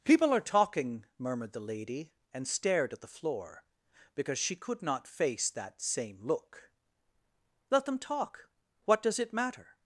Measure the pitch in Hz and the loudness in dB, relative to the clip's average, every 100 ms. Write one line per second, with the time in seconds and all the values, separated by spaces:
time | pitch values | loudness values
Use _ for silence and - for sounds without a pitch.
0 | - 320 311 240 - 208 208 165 127 117 | 8 8 8 4 4 4 4 2 -4 -6
1 | - _ 127 123 113 113 107 107 107 131 | -12 _ -4 -4 -6 -8 -6 -6 -6 -8
2 | 160 _ _ 131 131 - 196 180 127 113 | -8 _ _ -10 -4 -2 2 2 0 -4
3 | - - 160 120 85 76 _ _ _ - | -14 -6 -4 -4 -8 -14 _ _ _ -20
4 | - - 139 131 - 180 - 240 165 131 | -12 -6 -4 -2 -4 -6 -6 -6 -2 -4
5 | - - 156 113 - 117 98 - - - | -6 -2 0 0 -4 -4 -12 -8 -4 -4
6 | 113 95 113 156 _ - - _ _ _ | -6 -8 -2 -2 _ -20 -20 _ _ _
7 | _ _ _ _ _ _ _ 277 269 262 | _ _ _ _ _ _ _ 0 2 -6
8 | - 294 208 - - _ _ _ - 214 | -4 -4 -4 -8 -20 _ _ _ 4 4
9 | 226 214 226 220 247 - - _ | 4 0 -2 -2 -4 -6 -20 _